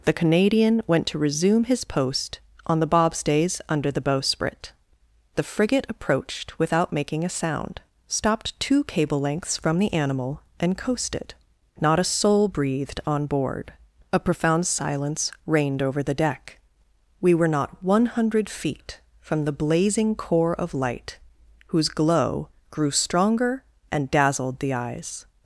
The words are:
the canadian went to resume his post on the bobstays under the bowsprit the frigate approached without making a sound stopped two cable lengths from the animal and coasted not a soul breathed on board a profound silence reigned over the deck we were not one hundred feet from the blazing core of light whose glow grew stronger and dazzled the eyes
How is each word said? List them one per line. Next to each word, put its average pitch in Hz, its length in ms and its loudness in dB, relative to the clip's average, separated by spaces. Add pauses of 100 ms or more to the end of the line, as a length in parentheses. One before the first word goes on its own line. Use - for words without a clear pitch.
the 160 100 2
canadian 208 720 4
went 165 200 2
to - 120 -6
resume 170 460 2
his 247 180 -2
post - 560 -4 (260)
on 160 140 2
the 160 80 2
bobstays 165 800 2
under 143 220 0
the 139 100 -2
bowsprit - 720 -2 (640)
the 151 80 0
frigate 220 460 0
approached - 680 -4
without 165 340 0
making 151 320 -2
a 180 60 -2
sound - 520 -6 (260)
stopped - 520 -2
two 285 260 2
cable 147 360 0
lengths 143 360 -4
from 160 200 0
the 202 160 2
animal 139 480 -2 (180)
and 180 160 0
coasted - 600 -6 (440)
not 160 200 2
a 180 40 0
soul 208 440 2
breathed 139 580 -2
on 147 220 0
board 139 460 -2 (380)
a 185 80 2
profound 165 460 2
silence 147 680 -4 (140)
reigned 143 380 2
over 135 180 -2
the 143 140 -2
deck 151 440 -4 (640)
we 180 140 6
were 165 120 2
not 147 340 0
one 208 260 4
hundred 220 420 0
feet - 500 -8 (200)
from 156 260 -2
the 147 100 -2
blazing 202 600 2
core 165 400 0
of - 180 -6
light 131 460 -6 (480)
whose 156 220 0
glow 151 600 0 (220)
grew 151 200 0
stronger 226 720 0 (260)
and 143 180 -2
dazzled 139 520 2
the 135 120 -2
eyes 123 540 -8 (180)